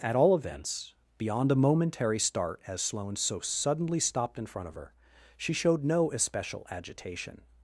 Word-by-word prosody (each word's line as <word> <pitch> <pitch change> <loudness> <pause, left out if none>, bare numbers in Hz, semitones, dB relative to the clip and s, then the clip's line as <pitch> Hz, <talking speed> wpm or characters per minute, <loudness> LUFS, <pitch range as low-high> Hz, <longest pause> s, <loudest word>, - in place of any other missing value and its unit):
At 115 +1 -1
all 175 +9 +8
events, 160 - -6 0.2
beyond 120 +6 +1
a - - +4
momentary 140 -5 +3
start - - 0
as 95 -1 -5
Sloane 100 -2 -3
so - - 0
suddenly 165 +3 0
stopped 120 -4 0
in 110 - -6
front 100 -5 -10
of - - -19
her, - - -15 0.4
she 165 - -3
showed 165 -2 +2
no 160 +1 +3
especial 120 -5 -2
agitation. 90 -1 -10
130 Hz, 165 wpm, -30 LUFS, 110-160 Hz, 0.4 s, all